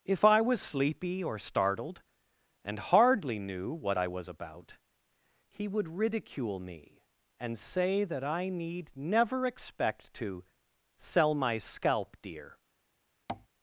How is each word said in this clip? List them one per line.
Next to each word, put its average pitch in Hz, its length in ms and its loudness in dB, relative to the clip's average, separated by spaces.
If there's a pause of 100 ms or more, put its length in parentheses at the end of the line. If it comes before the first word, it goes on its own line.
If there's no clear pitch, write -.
If 190 200 4
I 214 160 8
was 233 180 2
sleepy 175 640 -2
or 123 140 -4
startled 104 640 0 (640)
and 107 160 -6
hardly 190 580 4
knew 98 340 -4
what 104 280 0
I 90 100 2
was 90 220 -4
about, 82 480 -14 (720)
he - 180 -8
would 190 300 -4
ridicule 143 640 -2
me 87 420 -12 (340)
and 117 220 -6
say 190 460 0
that 151 180 -4
I 170 240 -2
need 175 480 -6
never 220 500 0
expect - 680 -4
to 95 300 -6 (520)
sell 156 380 2
my 127 220 0
scalp 113 640 -2
dear. 78 380 -12 (1040)